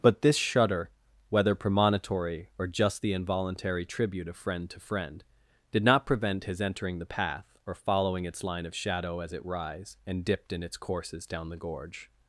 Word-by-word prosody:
But 120 -5 +8
this 150 0 +8
shudder, 105 -12 +4 0.4
whether 105 -1 +5
premonitory 95 -4 +2
or 95 - -2
just 100 +3 +2
the 105 -2 +1
involuntary 95 -1 -2
tribute 95 -4 -2
of 85 - -9
friend 90 -2 -4
to - - -13
friend, - - -5 0.5
did 110 - +3
not 135 +3 +8
prevent 105 -8 +1
his 90 -3 -5
entering 95 -3 -2
the 85 - -7
path - - -3 0.2
or - - -5
following 95 -2 +1
its 85 -1 -7
line 85 -3 -4
of 80 - -10
shadow 90 -1 -2
as 85 -2 -8
it - - -8
rise 90 +1 -7
and 90 -2 -4
dipped 100 0 -1
in 85 -1 -4
its 85 - -7
courses 80 +2 -6
down 80 -2 -6
the 85 - -9
gorge. 85 -1 -9
95 Hz, 185 wpm, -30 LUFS, 85-100 Hz, 0.5 s, But